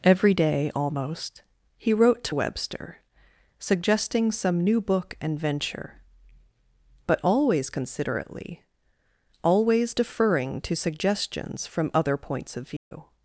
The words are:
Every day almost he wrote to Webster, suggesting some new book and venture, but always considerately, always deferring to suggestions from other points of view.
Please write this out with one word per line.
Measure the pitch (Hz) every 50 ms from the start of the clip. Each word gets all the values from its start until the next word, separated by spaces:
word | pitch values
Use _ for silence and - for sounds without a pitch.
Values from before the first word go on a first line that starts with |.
| -
Every | 185 190 185 - 208 190
day | 175 160 156 147 139 147 147 -
almost | 143 143 147 151 139 131 139 160 - - - _ - _ _ _ _ _ _ _
he | _ - 226 220
wrote | 208 226 247 233 - -
to | - 151
Webster, | 143 117 - - - - - - - - - - _ _ _ _ _ _ _ _ _ _ _ _ _
suggesting | - - 202 175 175 - 214 208 - - - 226 226 220
some | 214 - - 185 175 175
new | 175 196 226 233
book | 202 - 190 185 180 - - -
and | 139 156 156
venture, | 147 160 151 143 147 - - - - - - - - - _ _ _ - - - - _ _ _ _ _ _ _ _ _ _ _ _ _
but | - 160 - -
always | 170 202 269 302 269 185 147 135 -
considerately, | - - 127 - - - 143 - 123 92 - - - - - - 170 - _ _ _ _ _ _ _ _ _ _ _ _ _ _ _ _ -
always | 165 180 208 226 226 226 233 240 233 -
deferring | - 233 - - - 226 220 180 139 127 135 - 131
to | - - 170
suggestions | - - 175 151 156 - 190 208 - - - - - - - - - -
from | - - 175 160 147 -
other | 160 160 143 139 143
points | - - 139 123 - - - 120
of | 147 -
view. | - 147 _ _ - 156 151 _ _ _